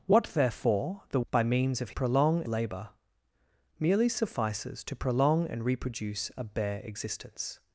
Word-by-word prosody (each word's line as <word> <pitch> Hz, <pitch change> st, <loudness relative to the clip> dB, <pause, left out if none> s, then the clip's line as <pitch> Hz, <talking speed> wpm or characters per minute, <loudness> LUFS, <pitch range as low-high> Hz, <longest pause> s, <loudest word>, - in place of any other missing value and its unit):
What, 220 Hz, +4 st, +7 dB
therefore, 140 Hz, -, +1 dB
the 130 Hz, -, +1 dB
by 120 Hz, -2 st, +4 dB
means 125 Hz, +2 st, +1 dB
of 125 Hz, -, -5 dB
prolong 140 Hz, +6 st, +3 dB
labour, 110 Hz, -3 st, -3 dB, 0.9 s
merely 195 Hz, +9 st, +4 dB
suffices 125 Hz, -, -2 dB
to -, -, -6 dB
prolong 145 Hz, +6 st, +3 dB
and 115 Hz, -4 st, -6 dB
reproduce 115 Hz, -5 st, -2 dB
a 125 Hz, -, -4 dB
bare 105 Hz, -2 st, -3 dB
existence. 110 Hz, -3 st, -6 dB
125 Hz, 130 wpm, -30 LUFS, 110-150 Hz, 0.9 s, What